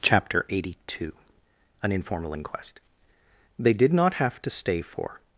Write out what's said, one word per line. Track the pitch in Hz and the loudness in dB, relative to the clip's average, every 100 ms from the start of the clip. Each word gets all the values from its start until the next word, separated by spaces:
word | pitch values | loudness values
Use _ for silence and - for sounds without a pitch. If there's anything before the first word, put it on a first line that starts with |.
CHAPTER | - 104 - 87 - | 4 4 4 -4 -2
EIGHTY | 98 90 87 - | -4 -6 -10 -10
TWO. | - 80 - _ _ _ _ _ _ | -8 -10 -12 _ _ _ _ _ _
AN | 101 | -2
INFORMAL | 95 85 90 80 | -2 -4 -6 -6
INQUEST. | 76 73 - - - _ _ _ _ _ _ _ - | -8 -10 -10 -12 -18 _ _ _ _ _ _ _ 0
They | 117 | 2
did | 110 131 | 6 4
not | 175 180 | 6 2
have | - 127 - | 2 -2 -2
to | - | -4
stay | - - 85 | -2 -2 -2
for | 82 - - - _ | -4 -8 -10 -10 _